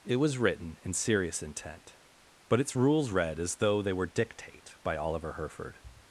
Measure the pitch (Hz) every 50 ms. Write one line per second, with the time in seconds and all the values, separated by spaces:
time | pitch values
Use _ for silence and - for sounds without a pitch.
0 | - - 123 127 151 156 135 127 117 98 80 90 87 82 80 - - 95 90 -
1 | - - 110 101 92 82 - - 76 76 73 - - 82 76 82 - - - -
2 | - - - - - - - - - - 117 117 139 - - 127 123 139 151 156
3 | 143 120 98 95 85 80 78 80 87 87 - - 113 104 104 104 98 101 92 92
4 | 92 85 - - 113 - - - - - - - - - - - - 90 82 76
5 | 76 80 80 82 80 78 73 - 78 73 - - - - - - - - - -
6 | - -